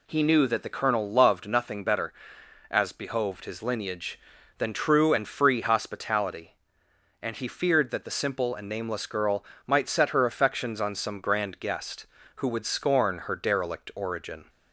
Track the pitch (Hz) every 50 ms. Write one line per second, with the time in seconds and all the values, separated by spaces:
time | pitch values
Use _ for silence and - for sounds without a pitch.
0 | _ _ - 156 151 151 160 156 139 117 117 104 - 110 - - 139 135 123 113
1 | 104 101 104 123 127 113 101 90 - 104 110 123 - - 110 101 95 110 107 95
2 | 87 80 _ - - - - - - - - - - - - 104 101 95 - -
3 | 107 90 107 117 107 101 92 - - 104 90 - 110 120 123 113 104 95 90 87
4 | - - - _ - - - - - _ _ _ 113 113 104 - - - 151 151
5 | 156 156 139 107 107 - - - 143 139 127 117 104 113 113 110 - - 107 -
6 | - - 110 107 104 92 85 85 82 - _ _ _ _ _ _ _ _ _ _
7 | _ _ _ _ - 113 110 - 131 120 - - 175 180 170 156 135 123 - 110
8 | - 107 - - - 139 135 - 127 120 104 78 101 101 107 113 113 113 110 101
9 | - - - 107 107 104 101 101 _ - - - _ - 135 143 131 - - -
10 | 151 - - 139 127 117 - - 139 131 - - - 120 110 104 107 104 101 -
11 | - 110 104 98 90 104 101 104 104 101 92 _ - 104 92 80 - - - -
12 | - _ _ - - - _ - - 127 117 113 - - - - - 143 139 131
13 | 113 98 90 85 - - 95 90 - 110 104 98 90 85 85 - _ - - 101
14 | 101 92 90 82 - - 82 78 78 _ _ _ _ _